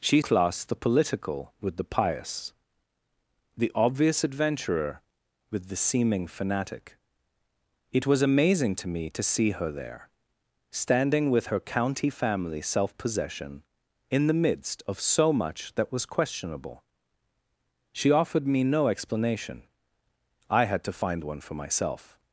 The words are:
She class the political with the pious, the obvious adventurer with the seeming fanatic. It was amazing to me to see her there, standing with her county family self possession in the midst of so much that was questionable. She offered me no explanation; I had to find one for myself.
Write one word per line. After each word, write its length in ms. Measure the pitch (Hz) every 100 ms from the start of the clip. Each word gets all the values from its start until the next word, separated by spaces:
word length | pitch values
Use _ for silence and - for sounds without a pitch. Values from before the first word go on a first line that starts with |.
She 200 | - 151
class 460 | 147 107 87 -
the 120 | - -
political 760 | 120 127 156 107 - 71 69 _
with 160 | 98 85
the 120 | 90
pious, 600 | - 95 69 - - - _ _ _ _ _ _ _ _ _ _ -
the 160 | 113
obvious 480 | - 123 131 156 151
adventurer 800 | 151 135 151 147 - 82 76 71 _ _ _ _ _
with 180 | 107 92
the 80 | 95
seeming 500 | - 127 117 98 85
fanatic. 720 | - 98 98 95 - - - _ _ _ _ _ _ _ _ _
It 160 | 127 135
was 140 | 139
amazing 540 | 139 139 165 190 120 92
to 120 | 90
me 200 | 85 80
to 140 | -
see 300 | - - 110
her 200 | 98 82
there, 380 | 71 60 58 - _ _ _ _ _ _
standing 600 | - - 123 139 151 147
with 160 | 120 -
her 120 | 101
county 520 | - 123 123 139 143
family 500 | - 120 101 87 76
self 340 | - 110 98 -
possession 640 | 117 107 82 - 71 71 _ _ _ _ _
in 160 | 135 151
the 120 | 160
midst 440 | 165 73 - - -
of 140 | 98
so 320 | - - 156
much 420 | 143 80 - -
that 160 | - 104
was 140 | 127
questionable. 800 | - - 156 - 92 76 65 - _ _ _ _ _ _ _ _ _ _ _
She 180 | - 139
offered 360 | 147 165 160 139
me 160 | 135
no 260 | 131 151 135
explanation; 720 | 98 - 110 117 110 - 62 - _ _ _ _ _ _ _ _
I 160 | 113 113
had 180 | 95
to 160 | - -
find 240 | 95 85
one 160 | 76 73
for 160 | -
myself. 640 | 78 71 - 85 65 - _ _